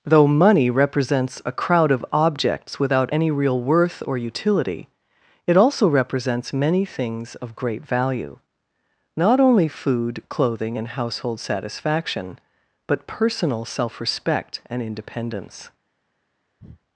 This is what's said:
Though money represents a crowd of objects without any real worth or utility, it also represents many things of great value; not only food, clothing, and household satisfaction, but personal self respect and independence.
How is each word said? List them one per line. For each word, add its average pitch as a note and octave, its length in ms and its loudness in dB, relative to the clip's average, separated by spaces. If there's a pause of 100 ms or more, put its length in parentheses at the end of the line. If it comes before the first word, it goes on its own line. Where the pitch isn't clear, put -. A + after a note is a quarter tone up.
Though D3+ 220 8
money D3 460 6
represents C3+ 720 0
a B2+ 60 -4
crowd E3 400 2
of B2 200 2
objects D3 680 -2
without C3 320 0
any D#3+ 200 0
real C#3 300 0
worth E3 460 0
or C3+ 100 -4
utility, A#2+ 720 -2 (580)
it F3 120 4
also A3 320 4
represents B2+ 640 0
many D#3+ 320 0
things A#2 520 -6
of A2+ 200 -12
great A#2 280 -4
value; B2 540 -2 (760)
not G#3+ 240 4
only A#3+ 260 6
food, A#2 640 -2
clothing, A#2 480 -2
and A2+ 100 -4
household A#2 540 -6
satisfaction, G#2 1000 -4 (480)
but C#3+ 200 -2
personal C#3+ 580 -2
self - 340 -6
respect - 680 -4
and B2 140 -6
independence. A2 920 -8 (1200)